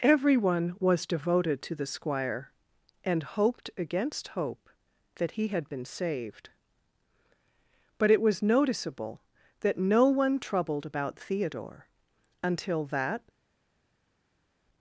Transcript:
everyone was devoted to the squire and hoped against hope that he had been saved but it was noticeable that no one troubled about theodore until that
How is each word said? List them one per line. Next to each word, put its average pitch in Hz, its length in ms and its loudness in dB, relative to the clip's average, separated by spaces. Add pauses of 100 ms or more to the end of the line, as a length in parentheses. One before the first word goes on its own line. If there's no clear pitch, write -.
everyone 240 760 4
was 185 260 2
devoted 165 580 0
to - 140 -6
the 143 100 -4
squire 135 680 -4 (500)
and 170 180 0
hoped 214 560 -2
against 185 520 -4
hope 143 400 -6 (460)
that 170 160 -2
he 214 180 -4
had 180 180 -4
been 131 160 -8
saved 127 640 -6 (1500)
but 214 120 2
it 214 120 6
was 214 200 2
noticeable 208 760 0 (400)
that - 180 0
no 208 280 4
one 269 340 2
troubled 160 460 -2
about 143 340 -6
theodore 175 680 -6 (540)
until 175 440 -2
that 143 380 -4 (1600)